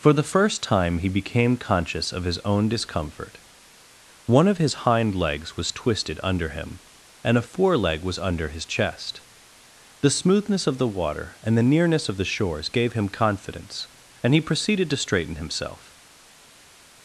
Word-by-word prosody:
For 150 - +8
the 150 0 0
first 210 +3 +3
time 85 -2 +2
he 95 +3 -2
became 120 +6 +1
conscious 90 -8 -1
of 90 - -6
his 90 0 -2
own 105 +2 +1
discomfort. 115 -1 -5 0.9
One 130 - +6
of 205 -1 +3
his 155 -6 0
hind 115 -3 +3
legs 80 -4 -3
was - - -2
twisted 80 - -2
under 90 -4 -1
him, - - -11 0.4
and 115 +1 +4
a - - +2
foreleg 120 - +1
was 90 0 -3
under 85 -5 -3
his 80 +1 -8
chest. - - -3 0.8
The 145 - +6
smoothness 190 +7 +2
of 150 -4 -1
the 130 - +2
water 85 -9 -5
and 110 +1 +2
the 115 +2 +4
nearness 160 0 +3
of 100 - -4
the 95 - -2
shores 75 -2 -2
gave 120 +6 0
him 105 -4 -1
confidence, 105 -1 -3 0.3
and 120 +4 +4
he 160 - +6
proceeded 160 +4 0
to 140 - 0
straighten 85 - -1
himself. 80 -2 -7
115 Hz, 165 wpm, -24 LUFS, -, 0.9 s, For